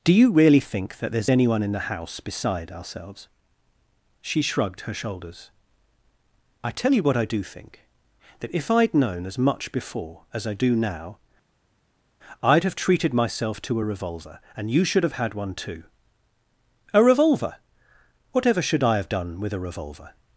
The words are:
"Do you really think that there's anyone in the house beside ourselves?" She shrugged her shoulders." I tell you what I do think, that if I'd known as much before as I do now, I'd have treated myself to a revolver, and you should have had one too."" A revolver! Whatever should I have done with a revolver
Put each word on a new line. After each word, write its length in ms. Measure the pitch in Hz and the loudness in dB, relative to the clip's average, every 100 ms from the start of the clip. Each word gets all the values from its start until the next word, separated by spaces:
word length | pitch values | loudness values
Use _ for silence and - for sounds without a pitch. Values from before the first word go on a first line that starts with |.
"Do 100 | - | 4
you 180 | 190 247 | 6 6
really 280 | 160 156 143 | 8 8 6
think 380 | - 101 95 - | 4 -6 -6 -8
that 140 | 120 | -4
there's 180 | 113 104 | -2 2
anyone 340 | 127 120 110 | 4 4 2
in 120 | 104 | -2
the 160 | 101 - | -4 -6
house 320 | 90 85 - | -8 -8 -12
beside 500 | - - 117 90 82 | -10 -6 -4 -4 -6
ourselves?" 560 | - 82 - 87 101 - _ _ _ _ _ _ _ _ _ | -14 -12 -14 -14 -18 -20 _ _ _ _ _ _ _ _ _
She 200 | - 156 | -4 -2
shrugged 400 | 143 - 104 - | -2 -2 -4 -6
her 120 | - | -10
shoulders." 580 | 104 110 92 87 85 - _ _ _ _ _ _ _ _ _ _ _ | -8 -8 -8 -12 -16 -20 _ _ _ _ _ _ _ _ _ _ _
I 80 | 120 | -8
tell 220 | - 262 | -2 2
you 100 | 262 | 4
what 140 | 143 120 | 2 0
I 80 | |
do 180 | 110 107 | 0 -4
think, 420 | 95 - - - _ _ _ _ _ _ | -6 -14 -20 -20 _ _ _ _ _ _
that 160 | 120 | -6
if 160 | 170 143 | -6 0
I'd 220 | 233 226 | 2 4
known 320 | 151 120 90 | 2 2 -2
as 120 | 92 120 | -8 -2
much 360 | 135 - - | -2 -2 -6
before 500 | 127 - 120 80 82 _ | -8 -8 -10 -10 -16 _
as 140 | 117 110 | -8 -6
I 60 | |
do 200 | 104 127 | -2 0
now, 460 | 117 110 82 82 - _ _ _ _ _ _ _ _ _ _ - - | 2 0 -4 -12 -16 _ _ _ _ _ _ _ _ _ _ -20 -2
I'd 220 | 120 156 | 4 4
have 120 | 95 | 2
treated 380 | - - 185 156 | -2 0 2 2
myself 480 | 120 117 - 113 107 | 0 -2 -2 -4 -6
to 160 | - 117 | -4 -2
a 40 | |
revolver, 560 | 107 95 90 82 78 76 _ - | -2 -4 -6 -8 -14 -20 _ -10
and 140 | 107 | 0
you 140 | 135 | 0
should 180 | 185 196 | 2 2
have 120 | 165 | 0
had 200 | - 113 | -2 -6
one 220 | 101 98 92 | -4 -8 -8
too."" 260 | - 82 - _ _ _ _ _ _ _ _ _ _ | -10 -12 -14 _ _ _ _ _ _ _ _ _ _
A 80 | 208 | 6
revolver! 540 | 240 254 320 285 90 - _ _ _ _ _ _ _ | 6 6 4 4 0 -8 _ _ _ _ _ _ _
Whatever 300 | 254 247 190 | 0 2 0
should 220 | 156 156 | 0 2
I 140 | 123 107 | 2 2
have 100 | 92 | 0
done 320 | 95 87 85 | -4 -4 -6
with 140 | 104 | -6
a 60 | 98 | -4
revolver 520 | 90 85 76 73 71 _ _ | -6 -8 -10 -12 -20 _ _